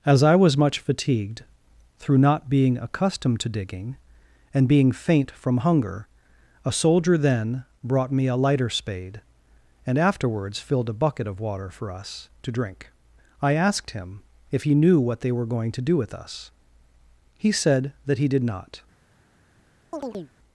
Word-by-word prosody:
As 140 -1 +5
I 155 +2 +7
was 175 -6 +6
much 145 -1 +3
fatigued 115 -6 -3 0.6
through 140 - +2
not 140 0 +4
being 130 -3 +3
accustomed 130 - -2
to 120 - -3
digging, 105 +3 -9 0.6
and 135 -2 +4
being 140 -2 +6
faint 145 -1 +1
from 125 -1 -2
hunger, 125 - 0 0.6
a - - -2
soldier 175 +2 +3
then 125 -4 -1 0.2
brought 130 +1 0
me 135 -1 0
a 125 -1 -1
lighter 135 -2 +1
spade, 95 -1 -6 0.7
and 125 +1 -1
afterwards 120 - -1
filled 125 -5 -2
a - - -5
bucket 125 0 -2
of 100 0 -9
water 100 -3 -7
for 100 +3 -11
us 95 +2 -13
to 125 - -7
drink. 115 -6 -7 0.5
I 140 0 +2
asked 195 +6 0
him 95 -1 -13 0.3
if - - -1
he 150 -1 +2
knew 160 +2 +6
what 120 -2 -2
they 125 0 -2
were 120 0 -3
going 115 -1 -4
to 130 - -7
do 170 +7 +1
with 115 - -4
us. - - -13 0.8
He 215 - +1
said 140 -8 +1
that 140 -2 -1
he 145 0 +1
did 135 -1 +1
not. 110 -6 -7
130 Hz, 160 wpm, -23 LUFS, 115-145 Hz, 0.8 s, I